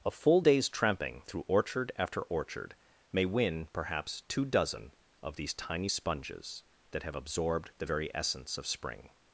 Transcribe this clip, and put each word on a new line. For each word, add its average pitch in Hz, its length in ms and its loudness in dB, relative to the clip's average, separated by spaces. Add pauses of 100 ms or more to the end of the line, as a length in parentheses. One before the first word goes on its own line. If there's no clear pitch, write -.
A - 80 0
full 170 300 6
day's 143 300 6
tramping 71 560 0
through - 240 -6
orchard 107 480 2
after - 240 -2
orchard 71 540 -4 (360)
may 95 140 4
win 92 480 2
perhaps 80 560 -4
two 135 160 0
dozen 98 480 0 (280)
of 80 140 -6
these 76 180 -6
tiny 90 360 -2
sponges - 760 -4 (280)
that 87 120 -4
have 78 120 -6
absorbed 82 640 -2
the 78 80 -4
very 78 280 -2
essence - 460 -4
of - 80 -8
spring. - 440 -8 (220)